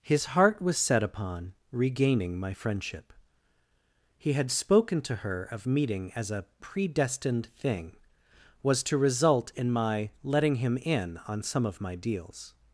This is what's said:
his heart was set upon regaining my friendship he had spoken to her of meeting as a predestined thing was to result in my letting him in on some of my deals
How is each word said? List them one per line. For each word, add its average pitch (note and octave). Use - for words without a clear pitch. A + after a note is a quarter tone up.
his D3
heart G3
was F3+
set A2+
upon F#2
regaining B2
my F#2+
friendship G2
he D3+
had C3
spoken G3+
to A#2
her F#2
of A2
meeting A#2+
as G#2+
a G2+
predestined C#3
thing F2+
was C3
to D3
result C3+
in B2
my A2
letting D3
him B2
in G2+
on G#2+
some B2
of G2+
my F#2
deals F2+